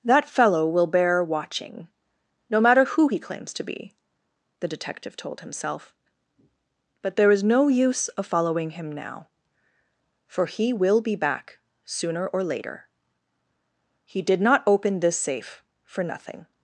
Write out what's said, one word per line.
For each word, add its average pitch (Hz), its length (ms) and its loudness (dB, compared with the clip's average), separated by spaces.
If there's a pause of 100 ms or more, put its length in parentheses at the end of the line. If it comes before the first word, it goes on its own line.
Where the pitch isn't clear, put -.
"That 240 240 4
fellow 180 400 4
will 175 200 2
bear 175 360 2
watching, 160 640 -8 (640)
no 214 100 2
matter 247 260 6
who 302 220 2
he 226 120 0
claims - 340 -12
to - 100 -10
be," - 300 -12 (640)
the 175 80 -6
detective - 480 -12
told - 260 -12
himself. 151 520 -10 (1080)
"But 190 140 -6
there 208 160 6
is 202 120 4
no 247 240 4
use 254 420 2
of 196 160 -8
following 165 460 -2
him 160 200 -12
now, - 360 -14 (1000)
for - 180 -2
he 233 280 -2
will 202 280 2
be 220 140 -4
back - 440 -4 (260)
sooner 170 420 -6
or 190 160 -4
later. 143 460 -8 (1160)
He - 180 -6
did 185 180 2
not 240 260 4
open 202 340 2
this 170 180 0
safe - 440 -8 (220)
for - 180 -8
nothing." - 440 -10 (180)